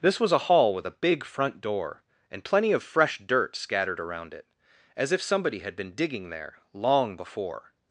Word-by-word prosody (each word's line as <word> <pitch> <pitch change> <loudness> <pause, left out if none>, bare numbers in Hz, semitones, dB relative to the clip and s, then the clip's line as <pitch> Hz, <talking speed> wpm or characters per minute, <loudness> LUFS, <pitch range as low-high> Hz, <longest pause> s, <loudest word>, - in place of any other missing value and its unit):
This 190 +3 +4
was 225 -4 +2
a - - +6
hall 170 - +7
with 95 - -7
a - - -8
big 170 -2 +2
front 135 0 -3
door, 105 -1 -5 0.3
and 100 - -12
plenty 205 +2 +3
of - - +2
fresh 155 -6 +2
dirt 100 - 0
scattered - - -2
around 85 -1 -8
it, - - -17 0.5
as 135 +6 -2
if 185 - +2
somebody 195 - 0
had 100 - -9
been 95 -2 -9
digging 130 - -3
there 80 -2 -11
long 110 0 +2
before. - - -9
130 Hz, 195 wpm, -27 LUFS, -, 0.5 s, hall